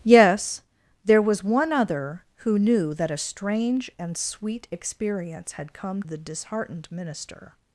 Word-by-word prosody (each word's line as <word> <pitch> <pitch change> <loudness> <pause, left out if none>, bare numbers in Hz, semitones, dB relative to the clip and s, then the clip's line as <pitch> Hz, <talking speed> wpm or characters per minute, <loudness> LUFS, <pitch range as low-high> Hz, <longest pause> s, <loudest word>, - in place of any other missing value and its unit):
Yes, 220 -4 +8 0.4
there 215 -1 +8
was 210 -2 +1
one 265 +10 +2
other 170 - -1
who 220 -4 0
knew 205 -8 +3
that 160 -1 -2
a 145 - -3
strange 225 - -2
and 170 -1 -7
sweet 215 +7 -4
experience 175 -1 -6
had 145 +1 -12
come 195 0 -6
the 160 -4 -10
disheartened 160 +2 -8
minister. 170 -3 -11
195 Hz, 140 wpm, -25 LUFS, 165-220 Hz, 0.4 s, Yes